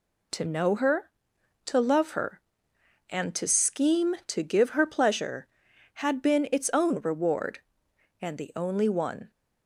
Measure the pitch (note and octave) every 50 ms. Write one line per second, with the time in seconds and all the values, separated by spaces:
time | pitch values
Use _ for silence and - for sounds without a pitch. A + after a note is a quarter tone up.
0 | _ _ _ _ _ _ - - F3 E3+ D#3 D#3 F3 F3+ G3+ G#3+ C4 C4+ D4 F4
1 | - _ _ _ _ _ _ _ _ _ _ _ _ - - B3+ A#3+ A#3+ C#4 D#4
2 | D#4 D#4 - - - - - _ _ _ _ _ _ _ _ _ _ _ _ _
3 | _ - F#3 F#3 F3+ F3+ F3 - F3+ - - - - - - - C4+ D4+ E4 E4+
4 | E4+ F4 F4 - _ - - - D#3+ D#3 - F#3+ A#3+ B3 - C#4+ D#4 D#4 - -
5 | C4 A3 G#3 - - C#3+ B2 B2+ - _ _ _ _ _ _ _ _ _ _ -
6 | C#4+ C#4+ C#4+ C4 - D4 D4 D4 D4 - - C#4 C#4 - - D4 E4+ E4+ A#3+ D#3
7 | - E3 D#3+ D#3 F3 E3+ D3+ - - - - - _ _ _ _ _ _ _ _
8 | _ _ _ _ - F3 D3+ C#3+ D3+ - - - F3 F3+ F#3+ G3 G#3+ G#3+ G3 F3
9 | D#3+ C3 - - - - _ _ _ _ _ _ _